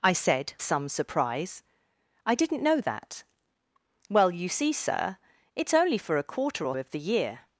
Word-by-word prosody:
I 190 - +7
said, 140 -4 +1
some 140 -1 0
surprise; 150 - -2 0.6
"I 230 +2 +4
didn't 325 -1 0
know 310 0 +4
that." - - -6 0.9
"Well, 200 -3 +7
you 175 +1 -5
see, 295 +10 +1
sir, 300 - -2 0.4
it's 320 - -1
only 325 -7 +5
for 160 -5 -1
a 145 - -1
quarter 265 - -3
or 130 0 -2
of 130 0 -6
the 155 - -5
year. 210 +10 -1
190 Hz, 165 wpm, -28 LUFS, -, 0.9 s, I